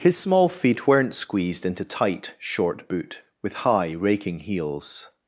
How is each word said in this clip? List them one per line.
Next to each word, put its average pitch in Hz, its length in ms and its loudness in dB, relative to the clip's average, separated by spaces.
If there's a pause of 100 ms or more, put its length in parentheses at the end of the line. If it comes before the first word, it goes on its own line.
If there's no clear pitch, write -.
His 175 160 4
small 185 320 4
feet - 380 0
weren't 135 260 4
squeezed 90 500 -2
into 92 220 -4
tight, - 540 -2
short - 500 -4
boot, - 360 -8 (200)
with 98 100 -4 (140)
high, 95 240 2
raking 92 480 -2
heels. 76 720 -6 (160)